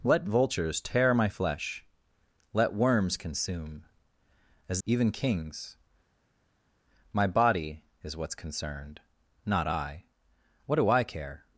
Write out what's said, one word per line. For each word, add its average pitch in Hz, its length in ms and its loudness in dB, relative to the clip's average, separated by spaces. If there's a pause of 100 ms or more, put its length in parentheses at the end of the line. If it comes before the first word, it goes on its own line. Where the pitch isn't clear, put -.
Let 147 200 4
vultures 104 580 0
tear 127 320 4
my 113 160 4
flesh, - 560 -4 (680)
let 110 200 2
worms 107 440 2
consume, 78 640 -6 (880)
As 92 140 -2
even 120 260 2
kings; 90 680 -4 (1300)
my 104 160 2
body 92 560 2 (180)
Is 76 140 -8
what's 80 180 -6
concerned, 73 640 -10 (460)
not 90 220 0
I. 76 380 -6 (600)
What 147 120 0
do 107 120 4
I 123 140 4
care? 73 420 -10 (120)